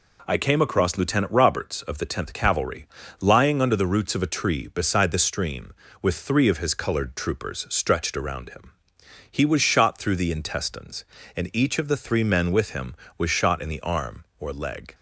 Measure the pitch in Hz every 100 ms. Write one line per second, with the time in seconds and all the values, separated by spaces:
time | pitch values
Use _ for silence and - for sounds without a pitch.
0 | _ _ - 90 135 147 147 101 90 -
1 | 90 104 98 113 127 - - - - 76
2 | - - 80 - 107 80 64 - 76 -
3 | - - 95 110 143 147 131 104 92 104
4 | 101 98 90 - 104 73 50 - 85 107
5 | 92 90 - - 85 65 50 - - -
6 | 95 - - 143 123 87 80 - - 76
7 | 65 - - - 50 - - - - 85
8 | - 71 69 65 60 - - _ _ _
9 | - - - - 147 151 - 135 113 -
10 | - 90 87 78 76 76 - - - -
11 | - - - - 87 113 135 - 147 143
12 | - 117 110 90 87 90 87 69 64 -
13 | - _ 85 - 90 85 80 76 82 82
14 | 62 53 - _ 73 69 73 52 - -